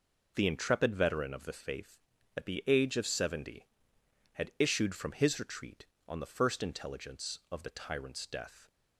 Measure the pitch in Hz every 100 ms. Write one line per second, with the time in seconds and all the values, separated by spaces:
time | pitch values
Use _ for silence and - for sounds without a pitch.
0 | _ _ _ - 98 80 - 123 123 95
1 | 87 78 67 67 73 - - 67 - -
2 | _ _ _ - - 92 - 135 135 123
3 | 107 - 87 82 69 - _ _ _ _
4 | _ _ _ - 82 _ 147 - 107 95
5 | 76 - 147 - 113 - - - - _
6 | - 82 71 - 123 - 92 78 71 69
7 | 67 67 - - _ 82 - - - 76
8 | 65 - - 65 57 - - _ _